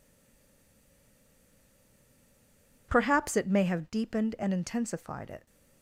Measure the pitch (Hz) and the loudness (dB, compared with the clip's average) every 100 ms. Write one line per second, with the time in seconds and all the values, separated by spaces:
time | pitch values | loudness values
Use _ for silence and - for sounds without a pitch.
0 | _ _ _ _ _ _ _ _ _ _ | _ _ _ _ _ _ _ _ _ _
1 | _ _ _ _ _ _ _ _ _ _ | _ _ _ _ _ _ _ _ _ _
2 | _ _ _ _ _ _ _ - - 240 | _ _ _ _ _ _ _ -20 2 2
3 | 233 285 294 208 190 196 185 175 156 220 | 4 2 2 -2 2 2 2 0 -2 -4
4 | 233 220 220 220 196 185 175 233 233 160 | -2 -2 -2 -2 -2 -2 -2 -4 -4 -6
5 | - - - - _ _ _ _ | -10 -12 -12 -16 _ _ _ _